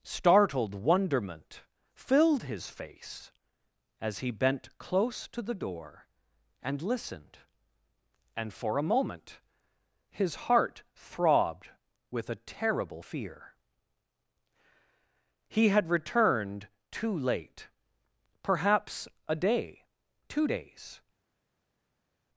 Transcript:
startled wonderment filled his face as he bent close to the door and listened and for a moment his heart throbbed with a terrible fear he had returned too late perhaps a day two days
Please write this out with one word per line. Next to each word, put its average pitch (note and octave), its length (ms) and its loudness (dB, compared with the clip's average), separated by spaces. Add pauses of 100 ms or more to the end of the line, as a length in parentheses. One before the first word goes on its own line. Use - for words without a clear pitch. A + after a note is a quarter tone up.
startled E3+ 680 4
wonderment A#2 880 0 (320)
filled D4 500 2
his A#2+ 260 -6
face - 640 -14 (680)
as G#2+ 200 -4
he B2+ 120 -4
bent C3 480 0
close G#3+ 480 -2
to - 160 -8
the G#3+ 100 -6
door F2+ 540 -8 (520)
and C#3 220 -4
listened E3 580 -6 (960)
and A2+ 160 -4
for A#2 280 -2
a D3 40 0
moment D#3+ 580 -2 (680)
his - 400 -4
heart A3+ 320 2 (140)
throbbed B2 760 2 (400)
with A#2 220 -4
a A2+ 40 -2
terrible G#2 680 -4
fear F2+ 560 -10 (1900)
he A3 220 4
had G3 180 4
returned C#3+ 800 0 (240)
too A3 260 -2
late A#2 500 -4 (720)
perhaps F#3+ 680 0 (180)
a D#3+ 100 0
day F3 480 -2 (440)
two D4+ 180 0
days - 600 -6 (1300)